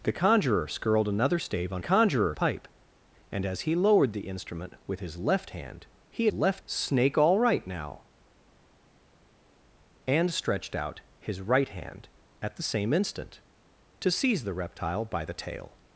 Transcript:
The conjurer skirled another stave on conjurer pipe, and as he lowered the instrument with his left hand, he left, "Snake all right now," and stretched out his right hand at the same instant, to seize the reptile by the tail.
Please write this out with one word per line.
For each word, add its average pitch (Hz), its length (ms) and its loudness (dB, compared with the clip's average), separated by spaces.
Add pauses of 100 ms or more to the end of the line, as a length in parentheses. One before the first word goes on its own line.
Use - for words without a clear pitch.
The 123 80 2
conjurer 143 560 2
skirled 110 400 2
another 117 300 2
stave 92 340 -2
on 90 120 -4
conjurer 147 560 2
pipe, 135 360 -2 (640)
and 98 140 -2
as 95 160 -4
he 160 140 0
lowered 180 380 6
the 95 140 -4
instrument 90 480 -8 (100)
with 92 140 -4
his 85 180 -8
left 139 320 0
hand, 69 380 -12 (240)
he 226 200 0
left, 170 320 0
"Snake 135 540 0
all 165 200 4
right 226 280 0
now," 80 400 -8 (2000)
and 165 260 2
stretched - 440 -2
out 76 240 -4 (180)
his 95 220 -6
right 123 280 2
hand - 400 -12 (320)
at - 180 -6
the - 100 -6
same 110 260 2
instant, - 460 -2 (580)
to 180 140 0
seize 202 320 0
the 98 100 -2
reptile 87 500 -2
by 87 200 -2
the 85 100 -6
tail. - 440 -10 (180)